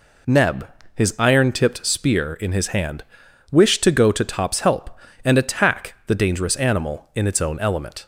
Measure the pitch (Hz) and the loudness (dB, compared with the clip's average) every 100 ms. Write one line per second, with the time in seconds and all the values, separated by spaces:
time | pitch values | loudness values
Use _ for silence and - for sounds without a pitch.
0 | _ _ - 139 101 67 - - - - | _ _ 0 2 2 -2 -14 -20 -18 -2
1 | 107 - 117 135 131 - 123 - - - | -2 2 2 4 2 2 0 0 -6 -4
2 | 143 98 73 80 98 95 - 107 78 73 | 0 0 -2 -6 -4 -2 -2 -4 -4 -8
3 | - - - _ _ 143 214 - 190 135 | -16 -20 -20 _ _ 4 4 4 2 4
4 | 110 - 113 - 90 - 90 - - - | 2 2 -4 -4 -4 0 0 -2 -8 -20
5 | - _ 127 131 131 - 185 - - - | -20 _ 0 2 0 0 0 0 -12 -18
6 | - 101 101 87 87 - 127 98 78 73 | -4 0 0 0 -2 -2 0 0 -2 -8
7 | _ - 104 - 80 78 107 87 69 - | _ -4 -2 -2 -4 -2 -4 -4 -8 -14